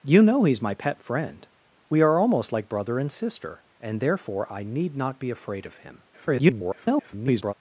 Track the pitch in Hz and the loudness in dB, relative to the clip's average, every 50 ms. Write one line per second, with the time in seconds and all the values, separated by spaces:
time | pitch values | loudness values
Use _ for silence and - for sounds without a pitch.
0 | - 139 151 202 220 214 240 285 220 151 127 104 117 104 101 - - 143 147 _ | 2 6 8 8 8 8 6 4 2 2 2 0 -2 -4 -6 -2 -4 -4 -4 _
1 | - - 120 143 156 85 - - - _ _ _ _ _ _ _ _ _ 156 156 | -8 -6 -4 -4 -4 -6 -12 -16 -20 _ _ _ _ _ _ _ _ _ 2 4
2 | 156 156 156 170 202 247 214 127 107 - - 110 104 _ 110 104 101 113 120 127 | 4 4 4 4 2 2 2 0 0 -2 -4 -4 -4 _ -4 -4 -4 -2 -2 -2
3 | 143 147 - - 226 233 - - - 80 87 - _ _ _ _ - 110 110 107 | -4 -4 -6 -6 -6 -6 -6 -6 -10 -12 -14 -16 _ _ _ _ -8 -6 -6 -2
4 | 127 143 190 190 - - 101 95 - - 101 101 101 104 117 147 175 180 143 135 | 0 0 -2 -2 -4 -6 -4 -4 -6 -6 -8 -10 -10 -6 -4 -4 -4 -4 -4 -4
5 | 131 131 131 _ 135 123 117 - - - 101 98 - - - - - - 120 - | -4 -6 -6 _ -8 -8 -8 -8 -8 -8 -8 -8 -10 -14 -20 -18 -20 -20 -20 -20
6 | _ _ _ - - - 143 123 139 170 127 104 90 90 95 - - 226 269 302 | _ _ _ -8 -4 -2 0 4 4 4 4 2 -4 -6 -6 -4 -2 0 0 0
7 | - - - 101 113 135 127 104 104 104 101 _ | -2 -6 -12 -4 0 0 0 0 0 -6 -6 _